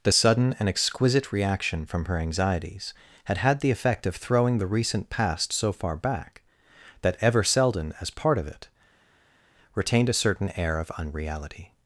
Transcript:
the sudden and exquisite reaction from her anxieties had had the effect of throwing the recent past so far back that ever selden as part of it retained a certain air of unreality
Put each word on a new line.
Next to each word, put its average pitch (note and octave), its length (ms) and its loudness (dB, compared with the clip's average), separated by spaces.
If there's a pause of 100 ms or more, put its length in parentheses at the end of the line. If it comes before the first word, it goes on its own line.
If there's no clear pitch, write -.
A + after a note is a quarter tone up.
the G2+ 80 4
sudden A#2+ 500 4
and G#2 100 2
exquisite - 640 0
reaction G2 520 -2
from E2+ 200 -4
her F2 140 -2
anxieties F#2 760 -2 (320)
had G2 140 -2
had C#3 220 2
the C#3 100 2
effect A#2 360 0
of F2+ 80 -2
throwing B2 440 2
the F#2+ 80 0
recent G#2+ 420 -2
past F#2 420 -2
so G#2+ 220 0
far D#2+ 240 -4
back A2+ 440 -6 (600)
that - 200 0
ever A#2 220 4
selden G2+ 580 0
as E2+ 100 -8
part D3+ 280 0
of D2 80 -4
it - 220 -16 (1040)
retained A#2+ 340 2
a A#2+ 40 0
certain G2+ 440 0
air D#2+ 220 0
of D#2+ 200 -6
unreality D#2 760 -8 (120)